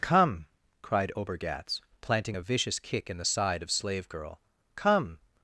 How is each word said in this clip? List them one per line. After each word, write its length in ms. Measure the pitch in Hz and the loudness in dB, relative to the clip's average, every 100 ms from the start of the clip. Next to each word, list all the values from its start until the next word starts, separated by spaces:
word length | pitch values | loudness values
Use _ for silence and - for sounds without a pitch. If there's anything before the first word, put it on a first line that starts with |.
"Come," 460 | - 175 170 87 78 _ _ _ | 6 6 6 2 -10 _ _ _
cried 300 | - 104 98 | 0 0 2
Obergatz, 640 | - 101 90 85 67 - - _ _ | -4 -4 -4 -4 -4 -6 -10 _ _
planting 360 | - 110 107 | -2 0 0
a 60 | 104 | -6
vicious 400 | 92 123 - - | -2 0 0 -4
kick 300 | - 113 - | -4 -6 -4
in 80 | 87 | -4
the 80 | |
side 380 | 85 - 98 87 | -2 0 0 0
of 80 | 82 | -2
slave 380 | - 104 95 92 | -4 -2 -4 -4
girl. 320 | 80 76 82 _ _ _ | -8 -8 -12 _ _ _
"Come! 440 | - 202 202 101 80 _ _ | 0 4 4 2 -10 _ _